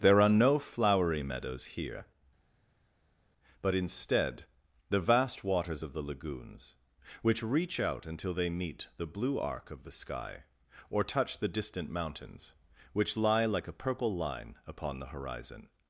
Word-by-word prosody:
There 100 +1 +10
are 105 0 +9
no 120 +7 +8
flowery 100 - +3
meadows 65 -2 -4
here, - - -6 1.5
but 95 -1 +2
instead 90 -2 +1 0.4
the 100 - +3
vast 125 +7 +4
waters 90 -5 0
of 75 -4 -7
the 75 - -3
lagoons, 70 -4 -9 0.5
which 115 0 +3
reach 160 +10 +1
out - - -1
until 80 +3 -4
they 90 -1 +1
meet 85 -2 -5
the 85 - -3
blue 125 - -1
arc 70 -4 -4
of - - -12
the - - -14
sky - - -5 0.5
or - - +3
touch - - 0
the - - 0
distant - - -3
mountains - - -6 0.4
which 105 +2 +2
lie 110 +1 +5
like 105 - 0
a 85 -1 -11
purple 125 -5 -1
line 75 -7 -5
upon 70 -3 -6
the 65 - -9
horizon. 70 -1 -9
95 Hz, 150 wpm, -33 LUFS, 80-110 Hz, 1.5 s, There